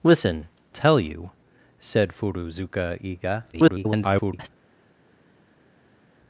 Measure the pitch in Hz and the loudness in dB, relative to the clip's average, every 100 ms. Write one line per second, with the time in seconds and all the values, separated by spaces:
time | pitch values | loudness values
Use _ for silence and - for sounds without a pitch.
0 | 160 165 104 80 76 _ _ - 147 151 | 6 4 4 -4 -10 _ _ 0 4 4
1 | 78 78 87 _ _ _ _ _ - 117 | 0 -8 -14 _ _ _ _ _ -2 2
2 | 98 - 104 90 85 82 92 101 87 90 | 2 0 -4 -4 -8 -8 -6 -4 -6 -6
3 | 95 90 87 107 - - 160 95 104 107 | -10 -8 -6 -6 -8 2 4 4 -2 -2
4 | 98 98 101 - - _ _ _ _ _ | 2 0 0 -6 -16 _ _ _ _ _
5 | _ _ _ _ _ _ _ _ _ _ | _ _ _ _ _ _ _ _ _ _
6 | _ _ | _ _